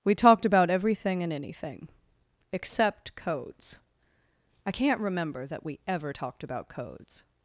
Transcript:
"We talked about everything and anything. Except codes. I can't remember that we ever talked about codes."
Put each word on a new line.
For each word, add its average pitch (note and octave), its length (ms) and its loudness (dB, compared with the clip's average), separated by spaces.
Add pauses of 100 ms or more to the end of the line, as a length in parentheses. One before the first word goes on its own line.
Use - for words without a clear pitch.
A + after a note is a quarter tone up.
"We G3+ 120 4
talked A3+ 300 8
about F#3 240 6
everything F#3 540 0
and E3+ 80 -4
anything. C#3+ 580 -10 (600)
Except - 640 -2
codes. - 640 -8 (880)
I G3 60 -2
can't B3 320 0
remember E3 460 -4
that D3+ 180 -10
we D3 220 -8
ever D3+ 260 -4
talked - 340 -8
about B2 240 -8
codes." - 560 -12 (200)